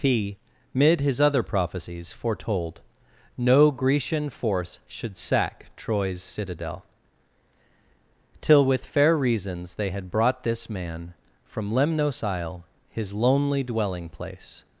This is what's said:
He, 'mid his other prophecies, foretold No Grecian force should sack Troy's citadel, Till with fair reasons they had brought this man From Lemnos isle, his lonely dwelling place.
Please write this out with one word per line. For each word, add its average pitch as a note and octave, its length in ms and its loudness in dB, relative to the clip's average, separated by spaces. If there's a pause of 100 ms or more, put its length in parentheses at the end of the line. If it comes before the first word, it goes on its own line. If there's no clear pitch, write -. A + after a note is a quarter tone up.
He, G#2+ 380 0 (340)
'mid D3 260 4
his C#3 220 0
other C#3 220 4
prophecies, F2 680 -4
foretold G2 720 -4 (560)
No C3 320 6
Grecian C#3+ 600 0
force F#2+ 560 -2
should - 280 -8
sack - 600 -2
Troy's G2 480 -2
citadel, F2 640 -8 (1500)
Till D3 240 6
with C3 180 2
fair D3+ 320 2
reasons G2 600 -2
they G2+ 160 -2
had F#2+ 180 -6
brought A2+ 340 0
this A#2 280 -4
man E2+ 420 -6 (320)
From G#2 260 -6
Lemnos D3 520 0
isle, F2 420 -4 (240)
his G2+ 240 -6
lonely C#3 500 2
dwelling G2+ 460 -4
place. - 560 -12 (160)